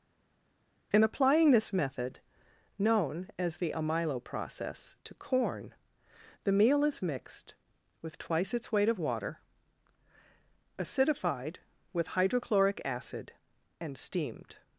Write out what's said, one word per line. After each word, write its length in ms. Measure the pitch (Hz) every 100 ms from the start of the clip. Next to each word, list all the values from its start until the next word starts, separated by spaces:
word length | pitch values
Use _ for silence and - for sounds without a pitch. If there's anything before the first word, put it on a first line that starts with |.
| _ _ _ _ _ _ _ _ _
In 100 | 214
applying 480 | 220 - 269 311 320
this 200 | 247 -
method, 480 | 190 139 - 127 - _ _ _ _ _ -
known 520 | 208 226 147 156 185 -
as 200 | 175 165
the 140 | 170
amylo 500 | - 156 160 165 127
process, 760 | - 117 80 - 85 - - -
to 100 | -
corn, 600 | - - 262 220 110 113 - _ _ _ - - -
the 80 | -
meal 320 | 196 226 285
is 180 | 294 -
mixed 520 | 180 135 - - - _ _ _ _ _
with 160 | 165 -
twice 340 | - 165 190
its 200 | - -
weight 180 | 208 208
of 100 | 208
water, 420 | 151 113 104 156 _ _ _ _ _ _ _ _ _ _ _ _ _ -
acidified 760 | 247 - 269 285 180 127 135 - _ _ _
with 140 | 175 165
hydrochloric 760 | 185 185 247 - 202 196 202
acid 500 | 139 123 - 117 131 - _ _ _ _
and 160 | 160 135
steamed. 600 | - 180 139 - - - _